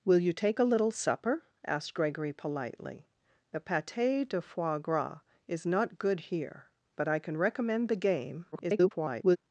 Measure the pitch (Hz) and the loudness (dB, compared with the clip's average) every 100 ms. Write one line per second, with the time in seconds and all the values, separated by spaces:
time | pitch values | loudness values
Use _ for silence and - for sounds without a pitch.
0 | 196 180 175 170 208 220 247 226 220 - | 6 6 4 2 0 4 4 4 2 0
1 | - 117 226 320 _ _ - 151 - - | -2 0 0 -2 _ _ -4 -4 -4 -2
2 | 151 147 151 143 156 147 120 - 131 131 | -2 0 -6 -4 -4 -4 -6 -8 -12 -12
3 | _ _ _ _ _ 151 - 170 - 240 | _ _ _ _ _ -10 -2 -2 -2 -2
4 | 247 269 269 185 - - 165 151 156 160 | 0 0 -2 -4 -4 -4 -2 -2 0 0
5 | 135 151 _ _ - 170 170 185 214 - | -2 -8 _ _ -8 -4 0 0 0 -2
6 | 196 185 - 170 143 - - _ _ - | -2 -2 -4 -6 -6 -12 -20 _ _ -4
7 | 151 156 170 156 196 226 233 226 233 214 | 0 0 -2 -2 0 0 -2 0 0 0
8 | 196 160 135 143 175 - 175 208 180 - | 2 0 -2 -10 -12 -8 -2 4 4 4
9 | 151 117 185 180 _ | -4 0 2 2 _